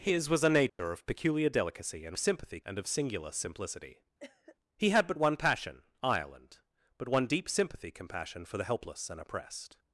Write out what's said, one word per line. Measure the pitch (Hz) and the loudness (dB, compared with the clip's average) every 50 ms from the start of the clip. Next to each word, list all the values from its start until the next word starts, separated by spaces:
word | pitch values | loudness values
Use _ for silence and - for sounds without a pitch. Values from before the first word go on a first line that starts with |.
His | - 202 180 170 151 143 | 2 2 2 2 2 2
was | 165 151 151 | 2 4 6
a | 160 | 6
nature | 156 147 135 123 _ - 87 85 | 8 6 6 4 _ -4 -4 -4
of | 85 - _ | -4 -4 _
peculiar | - - - - 160 151 151 156 | -4 -4 0 2 2 2 4 2
delicacy | 147 120 117 92 85 - - - - - 82 78 | 4 4 4 2 2 -2 -6 -10 -8 -8 -8 -10
and | 82 90 | -8 -6
sympathy | - - 202 190 - - - 90 82 _ | 0 0 0 0 0 -6 -12 -12 -12 _
and | - 98 101 | -6 -8 -6
of | 92 | -4
singular | - - 151 143 135 101 87 78 76 | -2 -2 -2 -2 -2 -2 -4 -6 -6
simplicity; | - - - 92 82 - 98 82 - - 71 65 - _ _ _ _ _ - - _ _ _ - - _ _ _ _ | -6 -6 -6 -6 -6 -8 -8 -8 -8 -12 -12 -16 -18 _ _ _ _ _ -18 -18 _ _ _ -20 -20 _ _ _ _
he | _ 214 208 | _ 2 4
had | 196 226 196 | 4 4 4
but | - 170 | 2 2
one | 151 151 151 151 | 4 4 4 4
passion, | - - 160 127 - - - 67 65 _ _ _ _ - | 2 2 0 0 0 -4 -10 -12 -14 _ _ _ _ 0
Ireland, | 131 113 87 73 71 69 64 64 _ - _ _ _ _ _ _ _ _ _ | 2 2 2 0 -4 -12 -18 -20 _ -20 _ _ _ _ _ _ _ _ _
but | 131 120 | -2 2
one | 127 131 131 | 4 4 4
deep | 117 143 180 180 - | 4 0 0 0 0
sympathy | - - 202 160 - - - 85 | 0 0 0 0 -2 -10 -12 -12
compassion | _ - 92 85 - 87 82 - - 90 85 | _ -12 -14 -8 -8 -8 -8 -8 -10 -12 -10
for | - - | -6 -4
the | 98 95 - | -4 -2 -2
helpless | 120 - - 82 80 - - - | -2 -4 -4 -10 -10 -10 -10 -10
and | 87 78 | -10 -12
oppressed. | 78 - - 92 - - - - - - - _ _ _ | -10 -8 -8 -8 -8 -8 -14 -14 -14 -16 -20 _ _ _